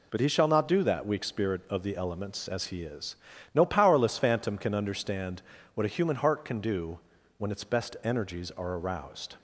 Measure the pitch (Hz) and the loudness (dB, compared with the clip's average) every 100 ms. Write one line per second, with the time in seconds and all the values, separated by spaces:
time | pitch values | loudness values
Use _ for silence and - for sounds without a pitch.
0 | _ 110 139 - 156 156 151 190 143 82 | _ 0 2 4 6 4 4 2 4 0
1 | 92 101 - - 98 92 - 98 98 90 | 0 -2 -2 -2 0 0 -2 -4 -2 -4
2 | 92 87 98 - - 92 - 90 80 73 | -4 -6 -8 -10 -8 -6 -6 -8 -8 -10
3 | - - - - - 143 170 208 208 151 | -12 -14 -20 -20 -2 2 4 6 6 6
4 | 113 - 123 117 110 101 110 104 101 98 | 4 2 2 2 0 -2 -2 0 -2 -4
5 | - 98 92 90 - - - - 107 - | -4 -4 -4 -8 -14 -20 -12 -2 -2 0
6 | 170 131 147 151 - 117 110 92 82 82 | 0 2 2 2 -4 -4 -2 -2 -4 -10
7 | _ _ _ _ 104 101 - 120 - - | _ _ _ _ -6 -6 -2 -2 -2 -4
8 | 113 123 98 87 90 - 90 90 90 87 | -2 -2 -2 -6 -8 -6 -6 -4 -4 -6
9 | - - - - | -8 -14 -16 -14